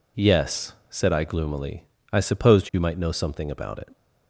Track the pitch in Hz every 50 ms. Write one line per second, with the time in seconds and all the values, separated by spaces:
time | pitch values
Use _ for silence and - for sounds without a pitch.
0 | _ _ _ 107 101 104 92 78 71 - - - - - - _ _ _ - -
1 | - 95 82 78 80 - - 82 78 76 73 71 69 71 78 82 _ _ _ _
2 | _ _ - 104 - - 110 - - 120 107 98 - - - 92 85 85 82 92
3 | 85 82 78 - 92 78 71 - 80 73 69 - 52 50 52 - - _ - _
4 | _ _ _ _ _